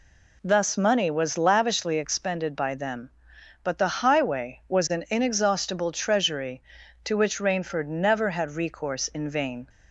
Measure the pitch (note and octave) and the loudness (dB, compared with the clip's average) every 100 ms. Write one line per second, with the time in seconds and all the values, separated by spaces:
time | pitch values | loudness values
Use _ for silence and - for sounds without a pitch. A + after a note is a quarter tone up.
0 | _ _ _ _ F3+ G#3 G3 - G3 B3 | _ _ _ _ 2 4 4 2 2 4
1 | F3 D3+ D#3+ - E3 G#3 A#3 G#3 E3+ D#3 | 2 0 0 2 4 4 2 -2 -2 -2
2 | C#3+ - F#3+ F3 D#3+ C#3+ C3+ C3+ C#3 B2 | -2 -4 -4 -4 -4 -2 -4 -4 -6 -8
3 | B2 _ - - - _ - F3 F#3+ - | -12 _ -20 -20 -20 _ -6 0 0 2
4 | B3 D4+ A#3 C3+ B2 - _ F#3 F3 E3+ | 4 4 4 -2 -6 -12 _ 0 2 -2
5 | - A3 B3+ G#3 G#3 F#3+ - F#3 E3+ - | -2 0 0 2 2 0 -2 -2 -4 -4
6 | - G#3 F3 D3 C3 B2+ _ - - - | 0 2 2 -2 -6 -10 _ -20 -20 -16
7 | - G#3+ G#3 - G3 F#3+ F3 E3+ D3 D#3+ | -4 2 2 2 0 0 -2 -4 -4 0
8 | G3 A3 A3 E3+ D3+ D3+ E3 - D3 C3 | 2 2 0 -2 -4 -2 -6 -4 -6 -4
9 | - D3+ D3+ D3 C3+ B2 B2+ _ - | -6 -6 -4 -4 -4 -6 -14 _ -20